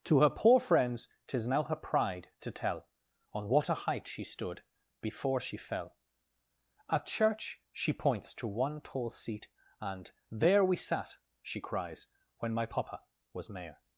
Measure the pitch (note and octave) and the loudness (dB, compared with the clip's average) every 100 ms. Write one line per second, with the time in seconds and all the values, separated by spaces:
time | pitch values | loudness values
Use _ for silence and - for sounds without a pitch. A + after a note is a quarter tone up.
0 | - D3 D3 D3 A3+ B3+ - D#3+ B2 A#2+ | 6 6 6 6 6 6 6 4 4 0
1 | - _ - B2 A2+ C3+ D3 D3+ - D3 | -4 _ -6 -4 0 0 0 -6 0 0
2 | A2 F#2 - _ B2 - A2 E2+ _ _ | 2 -2 -10 _ -12 -4 -4 -4 _ _
3 | _ _ _ G#3 G#2 C#3 D3 D#3+ - C3 | _ _ _ -8 2 2 2 -2 -2 -4
4 | - - G2+ - G2 F2 _ _ _ _ | -6 -10 -10 -6 -6 -6 _ _ _ _
5 | A2 - C3+ C3 - G2+ - G2 F2 _ | -8 -2 -2 -2 -4 -10 -6 -6 -6 _
6 | _ _ _ _ _ _ _ _ - D#3 | _ _ _ _ _ _ _ _ -2 -2
7 | - - A3 A3 - - _ - - - | -2 2 2 2 -8 -10 _ -4 -2 2
8 | D3 A2 - - A2+ G2+ C#3 D3+ - C3+ | 2 0 -4 -6 -4 0 -2 -2 -6 -6
9 | A#2 - - G#2+ - _ _ _ G2+ F#2+ | -4 -4 -4 -6 -10 _ _ _ -6 -6
10 | F#2 _ _ A2 E3 G3+ F#3 F3+ - C#3 | -10 _ _ 2 4 6 4 2 0 -2
11 | - - _ _ - G#2+ - G2 F2 D#2+ | -4 -16 _ _ -8 -8 -4 -4 -4 -8
12 | - _ _ _ A#2 A2+ A#2 - - - | -12 _ _ _ -4 -2 -2 -2 -4 -10
13 | _ _ _ F2+ F2 F#2 E2+ - _ | _ _ _ -10 -8 -10 -10 -14 _